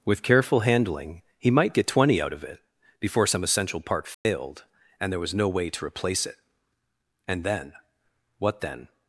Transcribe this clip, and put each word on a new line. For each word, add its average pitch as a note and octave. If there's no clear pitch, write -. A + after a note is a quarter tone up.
With G2+
careful B2+
handling F2
he B2
might D3+
get G#2+
twenty C3
out D2
of D2
it, -
before G#2
some F#2
essential F#2
part D#2+
failed C#2+
and G2
there F2+
was E2+
no G2+
way F2+
to -
replace F#2
it. -
And F2+
then, E2+
what G2+
then? C2